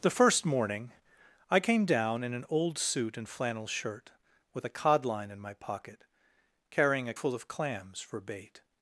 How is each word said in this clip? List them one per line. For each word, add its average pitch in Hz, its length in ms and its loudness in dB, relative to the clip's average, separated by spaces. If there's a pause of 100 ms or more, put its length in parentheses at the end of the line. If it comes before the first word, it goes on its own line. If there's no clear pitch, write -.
The 185 80 4
first 240 380 6
morning, 117 460 0 (580)
I 185 80 6
came 220 260 4
down 117 380 2
in 123 100 -4
an 123 160 -6
old 160 300 0
suit 117 400 -2
and 110 100 -10
flannel 113 380 -4
shirt, 107 420 -6 (420)
with 127 140 -8
a 123 60 -6
cod 151 340 4
line 104 260 -4
in 101 120 -14
my 101 100 -12
pocket, - 540 -10 (640)
carrying 139 400 2
a 113 40 -8
full 135 180 -2
of 120 140 -8
clams 98 540 -8
for 110 200 -10
bait. 101 420 -14 (180)